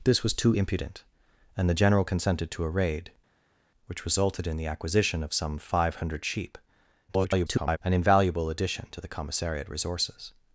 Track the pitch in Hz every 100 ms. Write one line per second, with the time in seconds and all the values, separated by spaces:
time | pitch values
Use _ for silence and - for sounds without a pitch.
0 | - 120 110 - 117 104 95 95 73 -
1 | _ _ _ _ _ - 90 82 101 101
2 | 90 90 - 85 82 - 82 90 90 76
3 | 85 _ _ _ _ _ _ _ - 92
4 | - 98 98 - 85 80 78 78 80 98
5 | 98 82 78 - 78 76 - 90 85 -
6 | 82 78 - - 87 - _ _ _ _
7 | _ 95 92 95 85 - 71 80 92 90
8 | 87 98 95 85 80 80 95 - - -
9 | - - 73 - 85 76 71 76 85 87
10 | - - - _ _